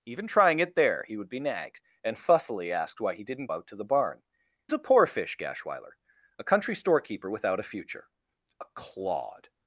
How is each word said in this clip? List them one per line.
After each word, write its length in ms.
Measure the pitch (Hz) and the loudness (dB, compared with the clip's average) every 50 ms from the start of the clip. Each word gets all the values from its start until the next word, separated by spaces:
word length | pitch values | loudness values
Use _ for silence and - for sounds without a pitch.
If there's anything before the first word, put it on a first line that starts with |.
| _ | _
Even 220 | 117 120 190 214 | -10 -10 -10 -8
trying 320 | 214 - 214 196 175 160 156 | 2 6 6 8 8 6 4
it 160 | 175 175 - | 0 2 4
there 300 | 170 151 120 87 67 - | 4 4 4 4 0 -6
he 100 | - 110 | -8 -8
would 120 | 104 98 92 | -8 -8 -8
be 100 | 120 127 | -8 -6
nagged, 420 | 143 143 117 87 76 - _ - _ _ _ _ - | -4 -4 -4 -4 -8 -10 _ -20 _ _ _ _ -6
and 140 | 110 107 | -6 -6
fussily 540 | - - - 170 156 - - 117 95 87 87 | -2 4 4 4 4 4 -2 -4 -4 -4 -2
asked 280 | 87 87 80 - - - | -2 -2 -2 -4 -6 -4
why 160 | 110 98 90 | -4 -4 -4
he 80 | 87 104 | -4 -8
didn't 240 | 117 127 131 139 113 | -10 -10 -8 -6 -6
out 160 | 78 85 - | -6 -8 -8
to 80 | - 110 | -12 -12
the 100 | 101 104 | -12 -4
barn. 360 | 104 135 143 127 87 65 _ _ _ _ _ _ _ _ _ _ - | 0 2 2 2 0 -4 _ _ _ _ _ _ _ _ _ _ -6
A 60 | 302 | -6
poor 280 | 302 - - 262 247 180 | -6 2 6 6 6 6
fish, 300 | - - 110 87 - - | 6 2 -6 -6 -6 -8
Gashwiler; 600 | - 82 69 - - - 73 69 64 50 - - _ _ _ _ _ _ _ _ | -8 -8 -10 -8 -10 -10 -10 -10 -10 -12 -18 -20 _ _ _ _ _ _ _ _
a 60 | - - | -14 0
country 320 | - 196 208 202 - 208 | 0 0 0 2 -4 -6
storekeeper 540 | - - 185 165 143 - - 107 - - 95 | -4 2 2 2 2 2 -2 -10 -8 -6 -8
without 300 | 107 107 - 98 95 95 | -6 -4 -2 -2 -2 -2
a 40 | 104 | -4
future. 440 | - - 98 - - - - - _ _ _ _ _ _ _ _ _ _ _ | -8 -10 -12 -10 -12 -14 -16 -16 _ _ _ _ _ _ _ _ _ _ _
A 60 | - _ _ | -20 _ _
clod! 760 | - - - - 95 95 92 85 71 58 52 - - - _ _ _ _ | -16 -16 -14 -12 -6 -4 -2 -2 -2 -4 -8 -14 -18 -20 _ _ _ _